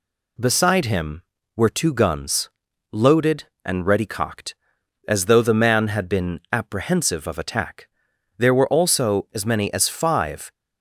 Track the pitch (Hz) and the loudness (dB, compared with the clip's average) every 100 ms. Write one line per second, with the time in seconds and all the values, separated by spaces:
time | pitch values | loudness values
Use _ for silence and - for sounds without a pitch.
0 | _ _ _ - 120 - 180 185 120 92 | _ _ _ -4 -2 2 2 2 0 -2
1 | 78 78 _ _ _ - 143 - 160 120 | -2 -10 _ _ _ 0 0 2 -2 2
2 | 98 73 69 - - _ _ _ _ 107 | 0 0 -4 -6 -6 _ _ _ _ 2
3 | 127 160 156 156 - _ - 92 90 104 | 4 4 2 -2 -8 _ -6 -4 2 0
4 | 107 - 76 - - - _ _ _ _ | 0 -4 -6 -6 -16 -18 _ _ _ _
5 | - 104 90 117 117 110 117 110 107 107 | -4 -2 4 4 6 2 2 2 0 -4
6 | 90 98 90 82 _ - - 98 - 180 | -2 -2 -2 -6 _ -6 -4 -10 -2 -2
7 | - 82 85 78 - 113 92 - - _ | -2 -4 -8 -8 -6 -6 -6 -14 -20 _
8 | _ _ _ - 123 127 - 151 175 - | _ _ _ 0 2 4 2 2 0 0
9 | 117 101 - 110 104 110 101 98 - - | 0 0 -2 -6 -2 -2 -2 -2 -4 -2
10 | 165 147 78 73 - _ _ _ | 0 0 -2 -8 -16 _ _ _